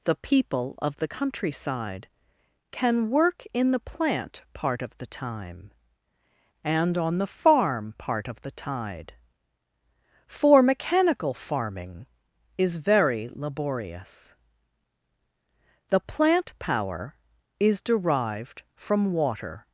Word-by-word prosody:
The - - +2
people 135 - 0
of 150 -1 -3
the 160 - -2
countryside 145 - -4 0.6
can 235 -3 +1
work 345 - +3
in 255 +1 +2
the 255 - +1
plant 320 +5 -3
part - - -2
of - - -9
the - - -10
time 100 -6 -9 0.9
and 160 +3 +1
on 170 0 0
the 195 - 0
farm 155 - +3
part 110 -3 -4
of 120 - -10
the 140 - -8
tide, 110 - -8 1.1
for 290 -2 +7
mechanical 270 - +2
farming 95 - -6 0.5
is 185 -2 +1
very 155 - +3
laborious. 135 - -7 1.6
The 190 - +5
plant 325 - +2
power 100 - -4 0.4
is 205 -1 +3
derived 140 - -1
from 205 -2 0
water. 145 -10 -3
150 Hz, 105 wpm, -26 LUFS, -, 1.6 s, for